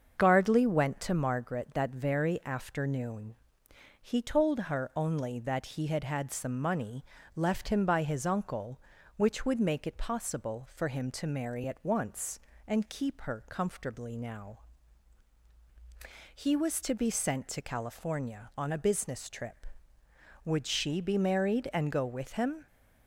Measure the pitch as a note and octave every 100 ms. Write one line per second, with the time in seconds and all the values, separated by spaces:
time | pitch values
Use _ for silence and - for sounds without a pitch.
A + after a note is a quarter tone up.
0 | _ - F#3+ F#3 F#3+ A3+ B3 D#3+ C#3 -
1 | - F3 C3+ B2 A#2+ B2 - C#3+ C3+ C3
2 | C#3+ C#3+ D#3 F3 - B2+ - - C#3 C3+
3 | A#2+ A2 G#2+ A2+ _ _ _ - - _
4 | - A#3+ - D4 D#4 C4 F3+ C#3 C3 -
5 | D#3+ D#3 B2+ B2 A#2+ C3 - - D3+ D#3
6 | C3 D3 C#3 - C3 B2+ D3+ F3+ G#2+ B2
7 | - - - - E3+ F#3+ - G#3 F#3 E3
8 | D3+ D3 E3 G3 - A2+ G#2 C3 - -
9 | - - G#3+ - C4 B3 F#3 D3 E3 -
10 | - A#3 - C3 A2+ A2+ C3 - D#3+ C3+
11 | B2+ - D#3+ C#3+ A#2+ A#2+ C3 - E3 G#3+
12 | G#2+ - - - - - - A3 G#3+ -
13 | C#4 - - A2 - - F3+ - C3+ A#2
14 | A#2+ A#2 A#2+ A2 G2+ A#2 - - - -
15 | _ - _ _ - - - - - -
16 | - - - - C#4+ C#4+ D#4+ - - A3+
17 | A#3 - - C3 - - - B2 A#2 -
18 | E3 D3+ B2 G#2 A2+ - C#3+ D#3+ G3+ G3
19 | - B2+ - - A#2 - - - - -
20 | - - - - D#3+ D#3 C3 - D3+ E3
21 | F3+ G3 F#3+ F#3+ G3 A#3 - F3 D3 D3
22 | B2+ B2 C#3 - B3 D#4 - _ - _